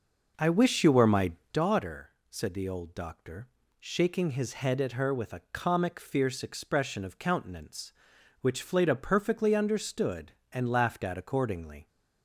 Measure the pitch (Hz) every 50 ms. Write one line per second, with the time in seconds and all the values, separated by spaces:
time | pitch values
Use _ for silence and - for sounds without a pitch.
0 | _ _ _ _ _ _ _ - 156 165 170 190 254 247 - - - 160 135 127
1 | 117 110 104 98 95 90 82 _ _ _ - 151 160 196 220 185 - 85 78 69
2 | 69 - _ _ _ _ - - - 101 87 98 95 95 92 90 87 82 - -
3 | 87 82 80 _ _ - 78 95 123 _ _ _ _ _ _ _ - - - -
4 | 170 175 180 190 180 165 120 139 127 110 - - - 135 127 135 139 127 123 123
5 | 135 139 139 123 107 - - 87 _ _ - - - 175 175 175 175 170 170 -
6 | - - - 143 135 131 127 - - - - - - _ 170 147 131 127 - 107
7 | 95 92 - _ - 180 180 160 - - 90 82 78 76 - - - - _ _
8 | _ _ _ - _ _ _ _ - 131 127 - - - - 180 180 160 131 -
9 | - - 190 208 208 - 220 220 220 214 208 208 214 208 220 196 - - - -
10 | 202 123 90 82 76 - _ _ _ _ - 127 123 120 120 123 120 113 - -
11 | - 92 90 90 - - - 135 131 113 95 85 82 78 73 73 73 _ _ _
12 | _ _ _ _